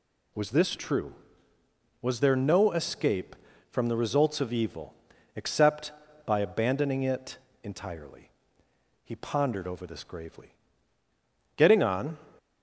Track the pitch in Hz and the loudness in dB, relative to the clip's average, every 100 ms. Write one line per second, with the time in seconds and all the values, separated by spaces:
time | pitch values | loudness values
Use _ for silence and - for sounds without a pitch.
0 | _ _ _ - 104 131 185 - - 131 | _ _ _ -8 0 2 2 -2 -2 -2
1 | 71 - - _ _ _ _ _ _ _ | -2 -14 -20 _ _ _ _ _ _ _
2 | 123 120 139 131 135 180 214 147 - - | -4 0 2 2 4 4 4 0 -6 -2
3 | 143 98 - - - - _ - 117 117 | 0 0 -4 -18 -20 -20 _ -4 -2 0
4 | 113 131 151 - 123 120 110 82 76 - | 0 2 2 0 -2 0 -2 -4 -16 -18
5 | _ _ _ - - - 151 151 - - | _ _ _ -10 -6 4 4 4 -14 -18
6 | - - - 104 98 92 113 135 143 135 | -20 -14 -2 0 0 0 0 0 -2 0
7 | 131 127 - - _ _ 101 98 98 85 | -2 -4 -8 -18 _ _ -12 -10 -10 -10
8 | 71 65 - _ _ _ _ _ _ _ | -14 -20 -20 _ _ _ _ _ _ _
9 | _ - - 147 139 101 87 90 87 80 | _ -12 -4 0 0 -2 -6 -8 -10 -12
10 | - 87 82 - - _ _ _ _ _ | -12 -12 -12 -14 -20 _ _ _ _ _
11 | _ _ _ _ _ - 165 214 113 92 | _ _ _ _ _ 4 6 8 4 0
12 | 131 165 - - _ _ | -4 -8 -18 -20 _ _